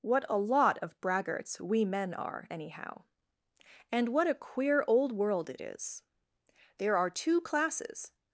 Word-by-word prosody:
What 255 Hz, +4 st, +2 dB
a 210 Hz, -, +1 dB
lot 260 Hz, +8 st, +4 dB
of 165 Hz, -, -10 dB
braggarts 185 Hz, +1 st, -2 dB
we 220 Hz, +3 st, +2 dB
men 195 Hz, -2 st, -3 dB
are, -, -, -8 dB
anyhow -, -, -11 dB, 0.9 s
and 235 Hz, 0 st, +2 dB
what 325 Hz, +6 st, +3 dB
a 295 Hz, -, +3 dB
queer 280 Hz, +2 st, +1 dB
old 250 Hz, +3 st, +4 dB
world 200 Hz, -5 st, -1 dB
it -, -, -11 dB
is! -, -, -8 dB, 0.7 s
There 205 Hz, -1 st, +1 dB
are 180 Hz, +1 st, +2 dB
two 325 Hz, -, +1 dB
classes 320 Hz, +9 st, -2 dB
235 Hz, 150 wpm, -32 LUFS, 200-300 Hz, 0.9 s, lot